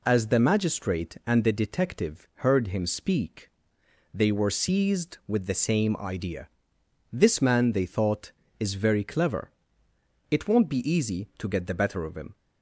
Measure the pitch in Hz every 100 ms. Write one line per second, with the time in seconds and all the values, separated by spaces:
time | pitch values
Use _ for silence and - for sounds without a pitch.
0 | - 123 110 120 127 208 180 - - 85
1 | 85 - - 117 110 107 107 - 180 -
2 | 82 78 _ _ 127 135 107 95 90 -
3 | - 180 87 - - _ _ _ _ _
4 | _ 101 107 101 104 - - 190 196 190
5 | 165 - - 104 95 92 - 110 110 104
6 | 98 92 92 73 - _ _ _ _ _
7 | _ 120 220 - 131 120 123 95 90 -
8 | 107 107 - _ _ _ 104 98 110 107
9 | 101 151 170 95 - _ _ _ _ _
10 | _ _ _ 151 - 233 170 135 143 170
11 | 113 90 101 - 104 95 90 92 101 92
12 | 80 78 73 - _ _